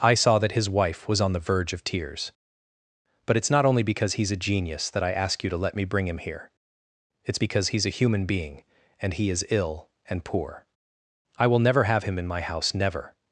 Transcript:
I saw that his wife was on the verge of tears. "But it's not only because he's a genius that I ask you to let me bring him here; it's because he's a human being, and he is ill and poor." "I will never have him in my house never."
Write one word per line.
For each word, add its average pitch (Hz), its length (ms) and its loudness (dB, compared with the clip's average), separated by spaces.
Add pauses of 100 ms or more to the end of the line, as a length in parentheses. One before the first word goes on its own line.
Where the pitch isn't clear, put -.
I 117 120 6
saw 113 240 4
that 107 140 0
his 107 160 0
wife 95 380 0
was 104 140 0
on 98 120 2
the 87 60 0
verge 90 340 -2
of 90 100 -10
tears. 78 480 -6 (960)
"But 113 100 4
it's 110 140 0
not 143 160 4
only 123 160 4
because 104 300 0
he's 101 180 0
a 95 120 -4
genius 90 460 -2
that 98 140 -2
I 90 80 0
ask 95 320 -2
you 95 80 -2
to 87 60 -2
let 90 180 -2
me 98 100 -2
bring 95 220 -2
him 85 100 -4
here; - 320 -12 (760)
it's - 140 -6
because 104 340 0
he's 104 160 -2
a 98 120 -4
human 110 280 2
being, 82 380 -4 (380)
and 95 140 -2
he 101 140 0
is 87 220 -2
ill 85 380 -2 (200)
and 92 140 -4
poor." - 420 -6 (720)
"I 123 120 4
will 120 100 4
never 127 240 6
have 107 220 2
him 92 160 -2
in 87 80 -4
my 87 140 -4
house 82 340 -4
never." 95 400 -4 (160)